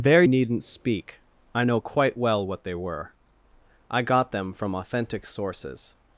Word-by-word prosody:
There 165 +5 +9
needn't 125 -3 +3
speak; - - -3 0.4
I 120 - +2
know 120 -2 +3
quite 135 +4 +1
well 110 -5 +1
what 95 - -7
they 90 - -6
were; 85 -1 -7 0.8
I 120 +1 +2
got 130 +1 +3
them 95 -2 -4
from 100 -2 -4
authentic 110 +2 -4
sources. 100 -4 -8
115 Hz, 155 wpm, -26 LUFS, 95-125 Hz, 0.8 s, There